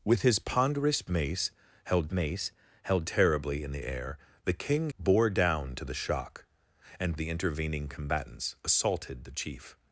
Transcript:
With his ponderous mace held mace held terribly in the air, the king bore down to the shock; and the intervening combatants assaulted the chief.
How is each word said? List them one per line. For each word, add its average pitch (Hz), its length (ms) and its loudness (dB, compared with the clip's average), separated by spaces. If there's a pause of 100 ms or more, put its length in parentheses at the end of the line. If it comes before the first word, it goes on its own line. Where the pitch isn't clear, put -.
With 107 200 4
his 120 160 6
ponderous 143 680 0
mace 85 440 0 (340)
held 87 240 2
mace 87 420 -2 (320)
held 90 220 2
terribly 73 560 2
in 71 100 -6
the 69 160 -6
air, 65 300 -6 (260)
the 92 80 2
king 151 460 -2
bore 101 300 4
down 80 480 2
to 69 80 -6
the 67 100 -6
shock; - 500 -4 (540)
and 87 180 0
the 80 160 -2
intervening 78 580 -2
combatants 71 760 -6
assaulted 67 600 -2
the 67 80 -12
chief. - 460 -10 (140)